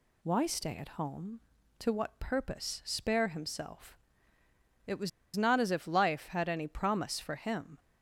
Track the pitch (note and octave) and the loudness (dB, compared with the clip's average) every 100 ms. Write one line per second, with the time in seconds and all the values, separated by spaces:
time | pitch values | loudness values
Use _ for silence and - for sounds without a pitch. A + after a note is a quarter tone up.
0 | _ _ E3 G3 E4 - D#3+ F2 C#3+ - | _ _ 2 2 2 0 -4 -6 -8 -4
1 | D3 C#3+ F#3 A3+ _ _ _ _ A#3 G#3+ | -4 -4 -10 -10 _ _ _ _ 0 0
2 | - _ - C4 - - - - - - | -4 _ 0 0 -2 -6 -6 -6 -6 -4
3 | - A3+ A3+ D#3 D#3 - D3+ - - - | 2 2 2 -2 -6 -6 -8 -10 -18 -20
4 | _ _ _ _ _ _ _ _ - G3 | _ _ _ _ _ _ _ _ -6 -4
5 | G3 _ _ G3 A3 B3+ G#3+ F3 - F3 | -4 _ _ 2 4 6 4 2 4 4
6 | F#3+ D3+ - F3+ E3+ E3 D3+ - G3 G3+ | 4 2 -2 0 0 0 -4 0 0 2
7 | - - - D3 G#3+ G#3 - D3+ _ _ | 0 -4 -4 -4 -2 -2 -4 -16 _ _